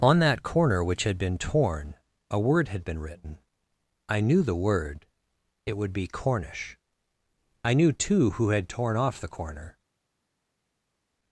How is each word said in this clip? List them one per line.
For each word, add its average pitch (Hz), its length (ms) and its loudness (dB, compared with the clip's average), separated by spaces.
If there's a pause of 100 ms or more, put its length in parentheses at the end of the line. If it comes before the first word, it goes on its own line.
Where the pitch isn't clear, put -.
On 139 140 8
that 156 240 4
corner 123 420 2
which 90 200 0
had 95 160 0
been 92 180 0
torn 80 560 0 (380)
a 104 80 0
word 143 300 2
had 95 140 -6
been 80 140 -6
written. 78 400 -10 (720)
I 107 100 0
knew 131 220 2
the 110 140 0
word. 85 500 -2 (600)
It 107 120 -6
would 101 160 -4
be 95 140 -4
"Cornish." - 720 -6 (880)
I 120 80 2
knew, 156 180 6
too, 147 400 2
who 107 200 0
had 104 180 0
torn 117 260 -4
off 123 240 -2
the - 80 -10
corner. 76 500 -12 (1600)